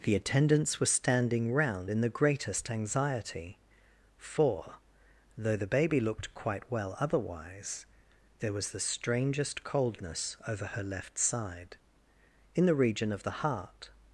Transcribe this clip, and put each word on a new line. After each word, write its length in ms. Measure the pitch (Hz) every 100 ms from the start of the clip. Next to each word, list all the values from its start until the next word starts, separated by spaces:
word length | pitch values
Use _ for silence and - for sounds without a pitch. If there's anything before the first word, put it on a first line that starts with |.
The 120 | -
attendants 640 | 101 - 135 147 151 156 -
were 80 | -
standing 640 | - - 123 120 117 117
round 400 | 131 147 95 92
in 100 | 107
the 100 | 117
greatest 600 | - 147 139 - 95 -
anxiety, 920 | 110 107 135 143 127 - - 85 - _ _ _ _ _ _
for, 600 | - - 147 87 - - _ _ - _ _ -
though 200 | 110 107
the 100 | 101
baby 320 | 131 160 147
looked 340 | 110 110 -
quite 360 | - 117 98 -
well 240 | 120 98 -
otherwise, 880 | 147 165 95 82 82 98 - - - - - - _ _
there 140 | 113
was 180 | 101 -
the 80 | 95
strangest 840 | - - - 120 135 139 143 -
coldness 760 | - 147 123 104 90 - - - -
over 200 | 104 101
her 160 | -
left 340 | 98 95 - -
side, 580 | - 120 104 87 90 - _ _ _ _ _ _ - -
in 100 | 180
the 100 | 147
region 360 | 120 104 110
of 120 | 101
the 200 | 101 -
heart. 480 | 156 113 - - - - -